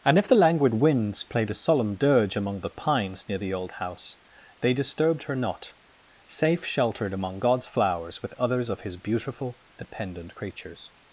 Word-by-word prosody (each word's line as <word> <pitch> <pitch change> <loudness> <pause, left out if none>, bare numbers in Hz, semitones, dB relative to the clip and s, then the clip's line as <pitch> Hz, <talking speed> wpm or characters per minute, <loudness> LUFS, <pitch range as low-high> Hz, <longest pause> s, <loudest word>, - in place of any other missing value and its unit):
And - - +6
if 200 0 +4
the 260 - +7
languid 160 - +5
winds 115 -6 +3
played 110 -3 -1
a - - -2
solemn 120 -10 +2
dirge 110 -5 +4
among 100 -1 -3
the - - -5
pines 100 -11 -2
near 100 - -1
the 95 -1 -5
old 90 -1 -5
house, 90 0 -6 0.4
they 125 - +4
disturbed 145 +3 +1
her 140 - -4
not, 125 -3 -4 0.5
safe 165 +2 +2
sheltered 110 -3 0
among 95 0 -5
God's 125 +4 +2
flowers 85 +1 -1
with - - -8
others 125 -1 -1
of - - -4
his 95 -4 -7
beautiful, 120 +5 -4 0.2
dependent 85 -2 -10
creatures. - - -10
115 Hz, 175 wpm, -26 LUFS, 95-140 Hz, 0.5 s, the